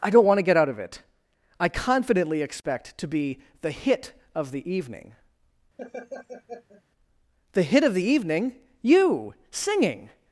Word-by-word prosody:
"I - - +1
don't 235 +1 +8
want 200 0 +5
to - - +1
get 180 -1 +4
out 155 -3 +5
of 125 -5 -8
it. - - -12 0.6
I 175 0 +2
confidently 230 -11 0
expect 145 - -7
to - - -8
be 145 -3 -4 0.2
the 160 - -4
hit 255 - -2 0.2
of 155 -4 -5
the 140 +4 -9
evening." 185 0 -7 2.4
"The 190 - +3
hit 275 - +4
of 250 - +3
the 185 - 0
evening! 245 - 0 0.2
You! 355 +9 +4
Singing!" 405 -1 -1
190 Hz, 145 wpm, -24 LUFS, 155-255 Hz, 2.4 s, don't